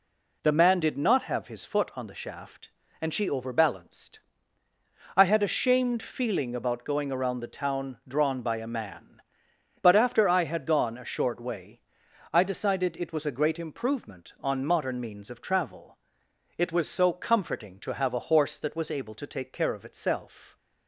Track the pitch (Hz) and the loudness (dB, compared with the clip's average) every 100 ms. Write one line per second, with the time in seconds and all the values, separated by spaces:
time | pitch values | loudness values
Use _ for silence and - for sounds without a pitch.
0 | _ _ _ _ 151 151 175 185 156 131 | _ _ _ _ 2 6 4 4 0 0
1 | 160 254 - 123 - 110 - 208 - - | 2 2 0 -6 -4 -8 -2 -2 -2 -6
2 | 110 - - 85 95 - - _ _ _ | -10 -8 -10 -10 -14 -18 -20 _ _ _
3 | 165 - 196 139 123 123 160 92 - - | -4 -2 -2 -2 0 2 2 2 -10 -8
4 | - - _ _ _ _ _ _ _ _ | -8 -10 _ _ _ _ _ _ _ _
5 | - - 180 208 202 - 254 254 247 240 | -2 4 6 4 2 2 4 2 2 -2
6 | - - 240 175 127 120 120 123 - 143 | -6 -4 0 0 -2 -2 -2 -2 -2 -2
7 | 143 131 127 127 120 - 139 139 135 123 | -2 -2 -2 -2 -6 -4 -2 -2 -6 -12
8 | 135 139 143 131 117 113 113 117 104 87 | -4 0 2 0 -2 -4 -4 -6 -6 -12
9 | - - _ _ _ _ _ _ 175 196 | -20 -20 _ _ _ _ _ _ 6 6
10 | 240 233 202 180 147 160 139 156 120 117 | 4 2 4 2 0 -4 2 2 2 -4
11 | 120 - 127 113 120 104 92 113 _ _ | -8 -2 -2 -2 -6 -6 -10 -20 _ _
12 | _ - - 165 185 190 202 190 180 170 | _ -20 0 2 2 0 0 0 -2 -2
13 | 175 160 147 120 151 160 165 - 247 277 | -6 -2 -4 0 0 0 -8 -4 -2 -2
14 | - 92 - - 139 131 139 170 139 123 | -6 -16 -18 -6 -4 -2 0 0 0 -6
15 | 120 104 101 120 - 185 127 90 - _ | -8 -8 -10 -10 -2 -2 -2 -10 -18 _
16 | _ _ _ _ _ - 175 170 156 - | _ _ _ _ _ -4 0 2 4 4
17 | 180 175 - 233 175 131 101 95 - 120 | 4 2 0 0 0 -6 -8 -10 -8 -2
18 | 135 120 - 160 139 - 147 160 160 147 | -2 -2 4 4 4 0 -2 -2 -2 -4
19 | 110 107 143 135 131 - 151 107 113 - | -6 -8 -6 -6 -6 -2 -2 -2 -4 0
20 | 185 120 - - - _ _ _ | 2 0 -6 -20 -20 _ _ _